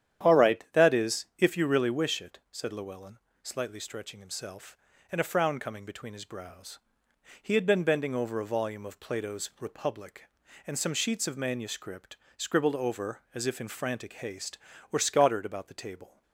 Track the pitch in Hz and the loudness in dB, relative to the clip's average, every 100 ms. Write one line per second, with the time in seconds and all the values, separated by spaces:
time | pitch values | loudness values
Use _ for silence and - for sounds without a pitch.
0 | _ _ 170 160 113 113 - 160 165 127 | _ _ 8 10 8 4 0 6 8 6
1 | 110 - - _ 175 175 151 139 123 127 | 2 -4 -8 _ 2 2 2 4 2 0
2 | 160 - 90 - _ - 117 104 98 92 | -2 -4 -8 -20 _ -8 -8 -6 -10 -12
3 | 95 113 _ _ - - 120 104 - 110 | -16 -20 _ _ -12 -6 -6 -8 -10 -10
4 | 104 104 95 - 107 95 - - _ _ | -12 -16 -12 -10 -10 -14 -18 -20 _ _
5 | _ 170 - 180 160 139 - 107 101 - | _ -4 0 2 0 -2 -8 -10 -14 -12
6 | 117 104 101 101 90 87 - - _ _ | -14 -14 -12 -12 -14 -16 -18 -20 _ _
7 | _ _ - - - 214 185 196 160 151 | _ _ -20 -16 0 0 4 4 4 2
8 | 143 127 117 113 104 113 110 107 101 - | 2 -2 0 -2 0 0 0 -4 -12 -14
9 | - 117 104 101 - _ 117 - 151 110 | -6 -4 -4 -6 -10 _ -12 -6 -6 -6
10 | 98 - - _ _ - - 143 170 143 | -16 -18 -20 _ _ -16 -8 -4 -2 0
11 | - 226 - 135 131 123 107 - - 95 | -2 -2 -4 -4 -4 -4 -6 -8 -10 -14
12 | _ - _ - - 160 147 139 127 110 | _ -20 _ -12 0 4 4 4 -2 -2
13 | 101 - _ 123 123 - 113 - 127 120 | -6 -8 _ -4 -4 -4 -10 -4 -4 -4
14 | 104 - 113 95 - - - - - 147 | -8 -10 -10 -8 -12 -12 -20 -20 -4 0
15 | - 143 143 110 98 98 - - 110 92 | 2 6 6 4 -4 -8 -10 -12 -12 -12
16 | 90 _ _ | -16 _ _